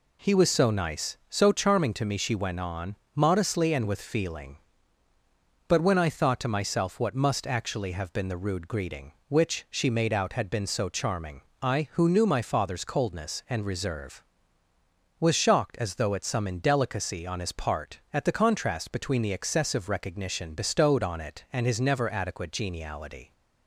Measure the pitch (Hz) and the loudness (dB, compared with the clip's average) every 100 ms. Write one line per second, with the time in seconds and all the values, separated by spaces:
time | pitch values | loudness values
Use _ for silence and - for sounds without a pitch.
0 | _ _ - 196 175 - 123 104 85 76 | _ _ 2 6 6 6 4 4 -2 -4
1 | - - _ - 202 202 202 202 143 101 | -8 -10 _ 4 4 4 2 4 2 0
2 | 104 101 - 107 95 90 90 85 87 104 | -2 -2 -2 -2 -2 -2 -4 -4 -8 -10
3 | _ - 151 190 196 - 165 147 104 98 | _ 2 4 4 2 0 0 0 0 -4
4 | - 113 92 80 69 69 _ _ _ _ | -2 -4 -2 -6 -12 -18 _ _ _ _
5 | _ _ _ _ _ _ _ 170 175 185 | _ _ _ _ _ _ _ 4 6 4
6 | 170 - 143 123 120 104 101 117 95 - | 4 2 0 2 0 -2 0 -2 -2 -2
7 | 113 117 139 127 - 123 - 113 98 90 | -2 2 2 0 -2 -4 -2 -6 -4 -4
8 | 92 - 95 90 101 92 85 110 90 73 | -4 -2 -2 -2 -2 -4 -4 -4 -4 -8
9 | 69 _ _ 143 165 - - - 139 117 | -12 _ _ 2 2 -2 -6 -2 0 2
10 | 113 104 95 - 101 110 98 - 95 - | 2 0 0 -2 -2 -2 -2 -2 -2 -2
11 | 120 90 78 73 _ _ 131 139 151 - | -2 -2 -6 -14 _ _ -2 0 -2 2
12 | 170 185 226 135 - 127 95 90 - 151 | 4 4 4 2 0 0 0 -4 -4 -2
13 | 117 85 76 - _ 120 101 90 95 76 | -2 -4 -10 -10 _ -4 -2 -2 -4 -6
14 | 67 - _ _ _ _ _ _ _ _ | -10 -18 _ _ _ _ _ _ _ _
15 | _ _ 165 - - 175 98 - 110 - | _ _ 2 4 4 4 2 -6 -6 0
16 | 107 98 - 117 101 90 143 143 123 107 | 0 0 -2 -2 -2 0 2 2 2 -2
17 | - 90 87 90 87 - - 87 - - | -6 -6 -6 -4 -6 -4 -2 -2 -4 -18
18 | _ 147 - - 220 220 - 82 - 123 | _ -2 -2 2 0 2 -2 -4 -6 -8
19 | - 131 110 95 - 165 143 120 95 98 | -2 0 0 -2 -2 -2 0 -4 -2 -4
20 | 95 90 92 - 82 80 - - 151 135 | -4 -6 -6 -6 -6 -6 -2 4 4 4
21 | 95 82 76 - - 131 120 110 131 135 | 0 -4 -10 -14 -8 -2 0 0 0 0
22 | 113 101 90 - 87 - 101 85 78 73 | -2 -2 -4 -6 -8 -4 -6 -6 -10 -10
23 | 73 67 60 _ _ _ | -12 -14 -20 _ _ _